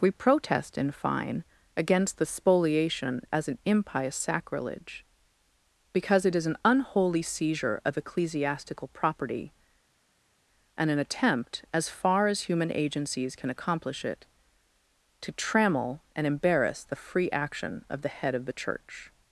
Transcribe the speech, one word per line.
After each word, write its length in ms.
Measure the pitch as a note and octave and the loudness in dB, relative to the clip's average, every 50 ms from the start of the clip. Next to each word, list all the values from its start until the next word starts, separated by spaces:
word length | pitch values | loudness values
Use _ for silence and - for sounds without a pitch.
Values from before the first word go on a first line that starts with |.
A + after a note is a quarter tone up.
We 80 | - G3 | 4 2
protest, 680 | F#3+ _ - B3 C#4 D#4 - - D3+ C#3+ D#3 - - - | 2 _ 4 6 6 6 4 0 0 0 0 -4 -4 -2
in 120 | C#3 C#3 | -2 -2
fine, 520 | D3 - - C#3 C#3 C3 - - A#2+ - - _ _ _ _ _ _ | -2 -2 -2 0 0 0 -2 -4 -6 -6 -8 _ _ _ _ _ _
against 400 | - E3 - F#3 F#3 G3 F#3+ - | -4 2 4 4 4 4 0 0
the 80 | - E3 | -2 -2
spoliation 960 | - - - _ F#3+ F#3 F3+ E3+ D#3 D3+ D#3 D#3+ D#3+ - - - C3 B2+ B2 - _ | -2 -2 2 _ 6 6 6 6 4 4 2 2 0 -2 -4 -4 -4 -4 -4 -4 _
as 160 | - D#3 D3+ | -2 -2 -2
an 120 | - C3 - _ | -2 -6 -4 _
impious 500 | F#3+ G#3+ G#3+ G3+ - - C3+ C3+ C3 - | 2 2 2 2 0 -2 -2 -2 -2 -4
sacrilege, 880 | - - - E3 E3 - - C#3+ C#3+ B2+ A#2+ - - E3 - - - - _ _ _ _ _ _ _ _ _ _ _ _ _ _ _ _ _ - | -4 -4 -2 -2 -2 -2 -4 -6 -4 -4 -6 -8 -8 -12 -14 -16 -16 -18 _ _ _ _ _ _ _ _ _ _ _ _ _ _ _ _ _ -4
because 320 | F#3 - - G3+ F#3+ F#3+ | -4 2 4 4 4 4
it 100 | F#3+ E3+ | 4 2
is 120 | F3 D#3+ | 2 0
an 100 | D#3+ D#3 - - | 0 -4 2 4
unholy 560 | A3 B3+ C4+ B3 - - G3+ F#3 F3+ E3+ E3 | 4 4 4 2 2 2 2 2 4 2 0
seizure 580 | E3 - - - D#3+ D#3 D#3 D3 - A#2+ G#2+ - _ | -2 -2 -4 -2 0 0 0 0 0 -2 -2 0 _
of 120 | C#3+ C#3+ | -2 -2
ecclesiastical 880 | D#3 - - - F#3 F3 D#3+ E3 D3+ C#3+ C#3+ C#3+ C#3+ - - D3 - - - | -2 -8 -4 -2 -2 -2 0 0 -2 -2 -2 -2 -4 -8 -12 -10 -10 -12 -14
property, 640 | _ - - D#3+ D#3 - C#3+ A#2 A2+ A#2 - - _ _ _ _ _ _ _ _ _ _ _ _ _ _ _ _ _ _ _ _ _ _ _ _ _ | _ 0 0 0 0 0 -4 -4 -4 -6 -8 -12 _ _ _ _ _ _ _ _ _ _ _ _ _ _ _ _ _ _ _ _ _ _ _ _ _
and 140 | - D#3+ D#3 | 0 0 2
an 100 | D3 C#3+ | 2 0
attempt, 640 | C#3+ _ - - - A#3+ D3+ A#2+ A#2 _ - - - _ | 0 _ -2 2 2 2 2 2 -2 _ -12 -14 -10 _
as 180 | - E3 D#3 - | -2 -2 -2 -2
far 380 | - - - F#3 F#3 G3 G#3 | -6 0 2 2 4 4 2
as 140 | G#3 G#3 - | 2 0 -2
human 280 | - - F3 E3 E3 E3 | -2 -2 0 0 0 0
agencies 640 | - C#3 D3+ D3 - D3 D3 - - C3 B2+ B2+ - | 0 -2 -2 -2 -2 -4 -4 -4 -4 -4 -4 -6 -6
can 160 | - - C3 | -6 -6 -6
accomplish 540 | B2+ - - F3+ E3+ E3 - C3 C3+ - - | -6 -4 -4 -2 -4 -2 -4 -8 -8 -6 -6
it, 220 | B2 - _ - _ _ _ _ _ _ _ _ _ _ _ _ _ _ _ _ _ _ _ | -6 -8 _ -14 _ _ _ _ _ _ _ _ _ _ _ _ _ _ _ _ _ _ _
to 100 | - - | -12 -12
trammel 720 | - - - - - A3 A3 G3+ D#3+ B2+ A#2 B2 C3 - _ _ _ | -8 -6 -6 2 4 4 6 6 4 2 -2 -4 -6 -10 _ _ _
and 120 | - D3+ | -2 0
embarrass 560 | C#3+ D3 C#3+ - F3+ F3 D3 A#2+ D#2+ - - - | 0 0 2 2 2 4 4 2 2 0 -4 -10
the 120 | - - | -12 -12
free 360 | - - - - F#3 F3+ - | -12 -12 -4 -2 0 0 0
action 540 | - C#3+ C#3+ D3 - - - F2 F#2 - - | 0 -2 -4 -4 -6 -8 -8 -8 -8 -10 -8
of 140 | - C#3 C#3 | -10 -8 -6
the 80 | C#3+ C#3 | -6 -6
Head 260 | - - - C#3 B2+ | -6 -2 -2 0 0
of 80 | B2 B2+ | 0 -4
the 100 | B2 - | -6 -8
Church. 560 | - - - - - _ - - - - - _ _ _ _ | -6 -4 -4 -4 -4 _ -14 -18 -18 -18 -20 _ _ _ _